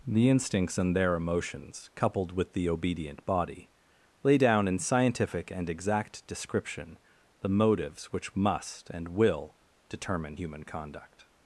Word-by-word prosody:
"The 115 +4 +5
instincts 110 -10 +2
and 90 -2 +2
their 90 -2 +4
emotions, 85 +1 -4
coupled 95 -3 0
with 90 -1 -3
the 90 -3 0
obedient 80 -3 -4
body, - - -2 0.5
lay 140 +1 +8
down 110 -7 +6
in 90 0 0
scientific 120 -8 +1
and 90 -2 -5
exact 105 +6 -2
description - - -6 0.4
the 100 - -2
motives 105 +2 +2
which - - -7
must - - -1
and 85 0 -9
will 110 +6 +2 0.3
determine 75 -4 -6
human 75 -3 -9
conduct. 75 -2 -12
90 Hz, 135 wpm, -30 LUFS, 85-105 Hz, 0.5 s, lay